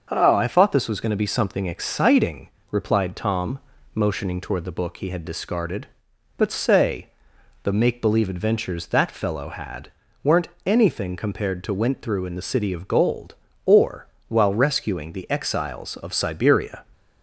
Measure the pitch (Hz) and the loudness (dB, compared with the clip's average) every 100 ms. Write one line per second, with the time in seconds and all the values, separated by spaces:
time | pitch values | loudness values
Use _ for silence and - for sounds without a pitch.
0 | - - 170 107 113 - 202 139 - 104 | -4 4 4 4 4 4 4 4 -2 -4
1 | 113 101 104 - 101 101 92 85 - - | -2 0 0 0 -2 -2 -4 -6 -8 0
2 | 180 277 95 73 - _ _ 104 - 104 | 4 4 2 -4 -18 _ _ -4 2 0
3 | 92 90 107 92 92 135 - - - 110 | 0 -2 0 0 -2 -4 -10 -20 -10 0
4 | 104 - 95 90 - 95 85 87 87 - | 0 0 -4 -4 -2 -4 -4 -4 -6 -6
5 | 92 92 80 80 - 87 85 101 - _ | -8 -6 -8 -10 -6 -6 -4 -6 -10 _
6 | _ _ _ - 214 - - 196 104 67 | _ _ _ -4 -2 -2 2 4 4 -2
7 | - _ _ _ _ _ - 101 120 - | -12 _ _ _ _ _ -2 2 2 2
8 | 110 110 98 90 107 113 - 85 - 123 | 0 2 0 -2 -2 -2 -4 -6 0 0
9 | 175 - 92 78 76 - 71 60 - _ | 0 -4 -6 -6 -8 -10 -12 -12 -16 _
10 | _ _ 139 170 170 _ - 233 202 - | _ _ 2 2 0 _ 0 4 4 2
11 | 92 90 107 - 101 90 - 98 117 135 | -6 -4 -4 -2 -2 -2 -4 -2 0 -2
12 | - 98 92 87 - 123 101 87 92 120 | -4 -2 -2 -6 -2 -2 0 -4 0 0
13 | 175 - - - _ _ - 202 80 - | 0 -2 -12 -20 _ _ 4 6 4 -4
14 | - _ _ 113 101 104 143 - - 87 | -18 _ _ 2 2 2 0 0 -2 -4
15 | 76 90 - 143 - 87 73 57 - - | -4 -10 -4 -4 -2 -4 -4 -8 -12 -12
16 | 92 - 87 82 127 120 62 - - _ | -8 -4 -4 2 4 4 2 -12 -18 _
17 | _ _ | _ _